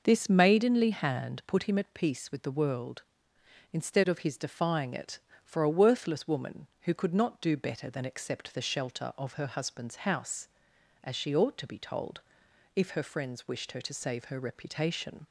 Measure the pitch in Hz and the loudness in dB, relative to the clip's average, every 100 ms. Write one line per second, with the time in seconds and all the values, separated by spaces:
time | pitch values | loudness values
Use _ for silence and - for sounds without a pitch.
0 | - 226 - 185 185 214 247 240 226 190 | 6 4 6 8 8 8 4 4 2 2
1 | 147 123 123 123 - 190 - 202 202 - | 0 0 -4 -8 -2 0 2 0 -2 -2
2 | 165 127 - 135 147 135 147 123 123 123 | -2 0 -8 -6 -4 0 0 0 -6 -12
3 | _ _ _ _ _ - _ 160 - 208 | _ _ _ _ _ -20 _ -6 2 4
4 | 185 170 160 - 147 - 170 160 131 127 | 4 2 -2 -4 -8 0 0 2 -2 -6
5 | - - _ - _ - 151 165 214 247 | -10 -16 _ -20 _ 0 2 8 6 6
6 | - 147 - 147 127 - 147 _ - 165 | 0 -4 -2 -2 -2 -10 -18 _ -4 0
7 | 185 185 240 - 165 147 135 117 - 135 | 2 2 0 0 -2 0 -2 -6 -8 -6
8 | 127 - - 135 - - - 147 127 - | -6 -8 -6 -6 -6 -6 -4 -4 -4 -6
9 | 123 - 135 - 143 - 131 - 120 - | -8 -6 -8 -6 -6 -4 -8 -8 -12 -4
10 | 202 160 - - - _ _ _ _ _ | -2 -2 -4 -10 -12 _ _ _ _ _
11 | 131 127 151 143 247 - - - - - | -10 -6 0 4 4 0 -12 -12 -6 -6
12 | - - _ _ _ _ _ - 185 160 | -6 -12 _ _ _ _ _ -4 -2 -4
13 | 139 160 131 123 - 123 - 127 - 143 | -4 -6 -6 -8 -8 -8 -8 -10 -10 -8
14 | 139 120 - 135 123 - - - 160 - | -4 -6 -6 -6 -6 -8 -12 -2 -2 -2
15 | - - 156 | -8 -12 -18